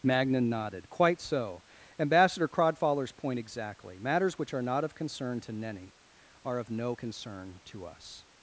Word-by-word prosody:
Magnan 130 -2 +4
nodded. 105 -5 -5
"Quite 175 -1 +4
so. 115 - -3 0.4
Ambassador 165 +2 +6
Crodfoller's 155 - +2
point 130 -4 -4
exactly. 105 -5 -10
Matters 170 - +1
which 155 - -5
are 135 - -1
not 125 +4 0
of 155 - -4
concern 130 -6 -5
to - - -12
Nenni 110 -4 -9 0.5
are 125 -1 -3
of 120 -2 -6
no 120 +2 -3
concern 100 -6 -10
to - - -14
us." - - -15
125 Hz, 155 wpm, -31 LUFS, 110-150 Hz, 0.5 s, Ambassador